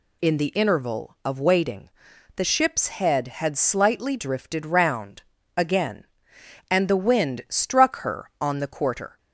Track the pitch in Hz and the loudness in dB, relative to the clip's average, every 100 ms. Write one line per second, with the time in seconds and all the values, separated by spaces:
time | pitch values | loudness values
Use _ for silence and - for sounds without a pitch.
0 | _ _ 165 151 147 - 214 165 123 113 | _ _ 0 0 -2 0 0 0 -2 -6
1 | - _ 131 135 147 180 147 101 - _ | -8 _ -8 0 2 2 0 -8 -18 _
2 | - - _ - 185 - 320 - - - | -20 -20 _ -6 -2 0 0 0 -6 -2
3 | 185 139 123 - 160 143 - 196 202 233 | 0 0 -2 -4 -4 -2 -2 2 2 2
4 | 254 269 135 131 - 160 156 180 170 120 | -4 -4 -4 -4 -4 -8 0 2 2 0
5 | 101 101 _ _ _ - 165 185 143 98 | -8 -18 _ _ _ -4 0 0 -2 -6
6 | _ _ _ - - - _ 185 190 196 | _ _ _ -20 -20 -20 _ 0 2 2
7 | 202 247 151 120 - - - 262 262 - | 2 2 0 -4 -6 -6 0 4 4 4
8 | 117 87 - _ 147 143 139 - 139 117 | -6 -6 -10 _ -2 -2 -6 -2 -2 -2
9 | 104 _ _ | -10 _ _